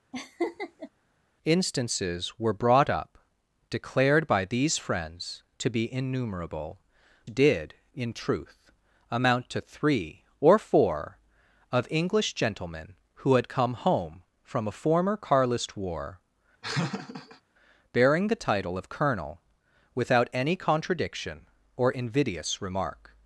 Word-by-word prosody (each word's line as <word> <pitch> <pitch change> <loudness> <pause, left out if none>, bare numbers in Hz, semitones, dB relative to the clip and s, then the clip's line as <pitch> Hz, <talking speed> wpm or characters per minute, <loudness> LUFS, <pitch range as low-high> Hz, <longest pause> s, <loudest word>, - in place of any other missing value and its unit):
Instances 120 - 0
were 110 -1 0
brought 125 +7 +5
up, - - -3 0.5
declared 145 +5 +3
by 95 -2 +3
these 135 - +1
friends 85 -1 -6
to - - -1
be 115 +1 -2
innumerable, 100 - -5 0.5
did, - - +3 0.2
in 115 -3 -6
truth, - - -5 0.4
amount 125 +1 +3
to - - -4
three 125 - -2 0.2
or - - +10
four, - - +1 0.5
of 125 0 +1
English 180 +7 +1
gentlemen 90 -5 -4 0.2
who 135 - +3
had 125 - +3
come 125 -2 0
home 90 -4 -1 0.2
from 120 -5 -4
a 100 -1 -6
former 175 +7 +2
Carlist 130 - +1
war, 90 -2 -7 1.7
bearing 145 +11 +5
the 230 - +2
title 95 - -2
of 95 - -10
colonel, - - -2 0.5
without 120 0 +3
any 130 +8 +1
contradiction 160 -1 -2 0.3
or 125 0 +3
invidious 120 - -2
remark. 95 -8 -6
120 Hz, 110 wpm, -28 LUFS, 95-140 Hz, 1.7 s, or